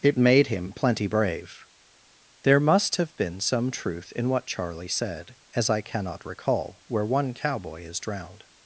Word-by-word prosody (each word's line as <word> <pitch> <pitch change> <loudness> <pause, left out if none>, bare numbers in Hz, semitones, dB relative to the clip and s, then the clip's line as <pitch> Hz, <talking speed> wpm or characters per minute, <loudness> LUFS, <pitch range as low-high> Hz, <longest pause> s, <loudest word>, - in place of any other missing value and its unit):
It 145 -1 +4
made 125 +3 +7
him 90 0 -4
plenty 115 -5 +1
brave. 105 -5 -2 0.8
There 140 +1 +8
must 180 +8 +4
have 170 -3 -2
been 90 +1 -3
some 125 +4 +1
truth 85 -8 -6
in 120 +1 -1
what 130 -1 0
Charlie 85 -1 -5
said, - - -3 0.2
as 120 -2 +2
I 105 -1 +2
cannot 95 -6 -6
recall - - -3
where 105 -1 -1
one 130 +2 0
cowboy 130 - -4
is 85 +1 -5
drowned. 100 -4 -9
110 Hz, 165 wpm, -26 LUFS, 90-135 Hz, 0.8 s, There